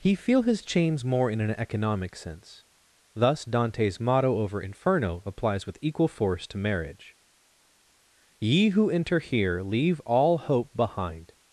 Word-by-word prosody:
He 195 +1 +4
feel 245 +8 +3
his 235 -4 +1
chains 160 -7 0
more 125 0 +2
in 110 +1 -3
an 110 0 -1
economic 105 -4 -3
sense. 85 -1 -15 0.5
Thus 125 +7 +2
Dante's 115 -4 -1
motto 130 +1 +2
over 105 -2 -3
Inferno 100 - -1
applies 100 0 -3
with - - -11
equal 155 +2 +1
force 100 - -3
to - - -12
marriage. 100 -5 -5 1.2
"Ye 165 - +4
who 210 0 +4
enter 170 0 +1
here 100 - -1
leave 125 - 0
all 140 +9 +4
hope 125 -8 -2
behind." 90 -8 -4
120 Hz, 145 wpm, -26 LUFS, 100-160 Hz, 1.2 s, He